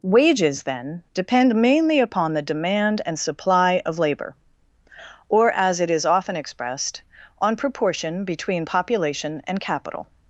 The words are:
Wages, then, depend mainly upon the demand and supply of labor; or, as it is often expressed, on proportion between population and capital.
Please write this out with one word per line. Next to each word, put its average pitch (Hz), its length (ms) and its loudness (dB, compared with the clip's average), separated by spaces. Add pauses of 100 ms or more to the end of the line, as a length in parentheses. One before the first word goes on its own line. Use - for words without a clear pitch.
Wages, 202 600 4
then, 139 400 -8 (100)
depend 247 400 4
mainly 285 460 4
upon 180 340 0
the 151 80 -2
demand 196 640 -2
and 160 140 -6
supply 180 640 2
of 165 160 -4
labor; 147 340 -2 (960)
or, 220 220 4
as 185 300 0
it 170 100 0
is 160 160 0
often 185 300 0
expressed, - 680 -8 (380)
on 214 160 0
proportion 190 680 -2
between 175 400 -4
population 160 840 -2
and 190 120 -4
capital. - 480 -6 (240)